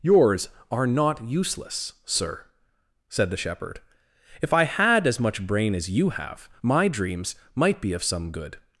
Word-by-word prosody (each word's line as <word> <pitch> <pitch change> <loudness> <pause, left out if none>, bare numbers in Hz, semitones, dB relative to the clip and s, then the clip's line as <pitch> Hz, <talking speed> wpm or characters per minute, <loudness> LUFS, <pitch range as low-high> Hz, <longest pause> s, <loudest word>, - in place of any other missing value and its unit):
"Yours 110 - +6 0.2
are 130 +3 +1
not 150 +1 +1
useless, 160 +11 -3
sir," - - -2 0.6
said - - 0
the - - -5
shepherd. - - -7 0.6
"If - - -1
I 165 0 +7
had 230 +7 +4
as 125 -1 +2
much 110 -4 -1
brain 105 +1 0
as 90 0 -4
you 165 - +2
have, - - -10
my 130 +11 +4
dreams 90 - -3 0.2
might 190 +5 +2
be 100 -4 -2
of 90 0 -5
some 85 -2 -1
good." 80 -2 -11
115 Hz, 165 wpm, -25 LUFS, -, 0.6 s, I